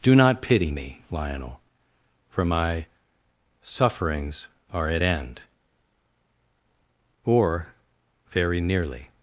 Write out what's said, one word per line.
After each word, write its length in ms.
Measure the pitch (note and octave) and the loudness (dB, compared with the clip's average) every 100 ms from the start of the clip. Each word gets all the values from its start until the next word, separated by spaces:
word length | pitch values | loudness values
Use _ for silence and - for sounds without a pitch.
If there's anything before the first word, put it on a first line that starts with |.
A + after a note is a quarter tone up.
"Do 140 | B2+ | 8
not 260 | C3 C3 B2 | 6 6 2
pity 300 | - A2+ E2 | 2 2 2
me, 320 | C#2+ C2+ - _ | -4 -10 -18 _
Lionel, 500 | E2 D2 C#2 B1 B1+ _ _ _ _ _ _ _ | -6 -6 -8 -12 -16 _ _ _ _ _ _ _
for 140 | - | -4
my 440 | F2 E2 E2 E2 D#2+ _ _ _ _ _ _ _ | 0 0 -2 -4 -8 _ _ _ _ _ _ _
sufferings 840 | - - B2+ - E2+ D2+ D2 D2 - _ _ | -12 0 0 0 -4 -4 -6 -10 -14 _ _
are 160 | F2 D#2 | -4 -2
at 140 | E2 | 0
end 400 | F2+ D#2+ B1 B1 - _ _ _ _ _ _ _ _ _ _ _ _ _ _ _ _ _ | 0 -2 -6 -16 -20 _ _ _ _ _ _ _ _ _ _ _ _ _ _ _ _ _
or 500 | - A#2+ F#2 E2+ E2+ _ _ _ _ _ _ | 0 2 2 -2 -8 _ _ _ _ _ _
very 300 | F#2 F2 F2 | -2 0 0
nearly." 500 | F2 F#2+ D#2 B1 C2+ _ | 0 -2 -2 -8 -18 _